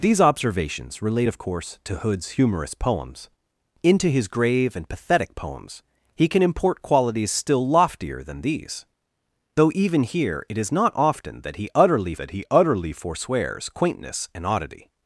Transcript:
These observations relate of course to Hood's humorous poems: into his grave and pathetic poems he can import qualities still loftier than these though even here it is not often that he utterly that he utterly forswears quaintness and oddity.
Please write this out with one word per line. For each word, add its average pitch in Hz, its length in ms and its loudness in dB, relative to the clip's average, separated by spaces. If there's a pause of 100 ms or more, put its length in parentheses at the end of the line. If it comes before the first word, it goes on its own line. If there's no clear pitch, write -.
These 202 180 4
observations 101 840 0
relate 117 260 0
of 107 100 -2
course - 460 -8
to 92 140 -6
Hood's 101 340 -4
humorous 95 420 0
poems: 69 560 -4 (540)
into 180 260 4
his 131 200 0
grave 120 480 0
and 85 100 -8
pathetic - 480 -2
poems - 480 -12 (320)
he 160 140 2
can 190 120 2
import 180 400 2
qualities 117 520 2
still 131 340 0
loftier 151 560 0
than 71 180 -12
these - 440 -6 (720)
though 156 180 6
even 170 300 2
here 107 420 -2
it 101 100 -6
is 110 140 -2
not 202 240 0
often 135 460 -2
that 80 160 -8
he 104 180 -6
utterly 123 400 4
that 71 160 -10
he 98 200 -8
utterly 120 420 2
forswears 82 800 -6
quaintness - 640 -4
and 85 100 -10
oddity. 90 460 -6 (160)